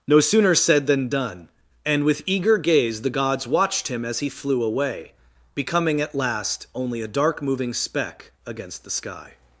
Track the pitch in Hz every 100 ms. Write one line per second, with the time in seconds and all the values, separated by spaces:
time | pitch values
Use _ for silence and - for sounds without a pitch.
0 | - 151 147 220 202 160 - 147 139 139
1 | 127 139 120 90 85 _ _ _ 151 147
2 | 143 147 - 196 185 214 156 156 120 110
3 | 127 135 135 135 117 156 190 - - 120
4 | 117 120 143 - 139 131 113 117 139 92
5 | 80 _ _ _ _ - 135 170 165 151
6 | 147 139 131 110 - - - 123 127 117
7 | 110 135 156 156 139 131 123 120 - 147
8 | 98 - - _ - 113 92 - 98 -
9 | 107 87 73 - _ _